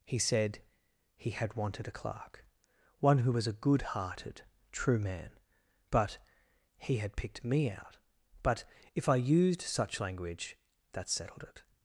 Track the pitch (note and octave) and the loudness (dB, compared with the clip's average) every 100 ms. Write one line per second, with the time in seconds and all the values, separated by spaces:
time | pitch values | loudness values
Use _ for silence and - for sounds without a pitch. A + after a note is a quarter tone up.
0 | - B2 - A#2 G#2+ - - _ _ _ | -4 0 2 2 0 -2 -16 _ _ _
1 | _ _ A#2 G2 G#2+ A#2 G#2 G2+ G#2 - | _ _ -6 -2 -4 -2 -4 -4 -10 -8
2 | G#2+ - - - - _ _ _ _ _ | -8 -8 -14 -20 -20 _ _ _ _ _
3 | C#3 C#3+ B2 A#2+ A2+ G#2+ C#3+ C#3 - A2 | 6 6 4 2 0 0 4 4 2 -4
4 | F#2 - - - - _ _ - - A#2 | -6 -8 -12 -14 -20 _ _ -2 2 2
5 | G2+ F2+ - - _ _ _ _ _ B2 | 0 -4 -10 -18 _ _ _ _ _ 2
6 | G#2 - - _ _ _ _ _ - B2 | 2 -4 -20 _ _ _ _ _ -2 -2
7 | G#2 - G#2+ - A#2+ C#3+ C3+ F#2 - - | -2 -4 -8 -8 -2 0 0 -4 -16 -20
8 | _ _ _ - C3 A#2 - - - - | _ _ _ -2 0 0 -4 -20 -8 -2
9 | D3+ C3 B2+ D#3+ F#3 F3 - - G#2+ - | 2 2 6 6 6 2 -4 -2 -2 -2
10 | G2 F#2 F2 E2+ - - _ _ _ - | -4 -4 -6 -6 -10 -14 _ _ _ -10
11 | F2+ - E2+ - - - _ _ | -6 -6 -6 -12 -16 -16 _ _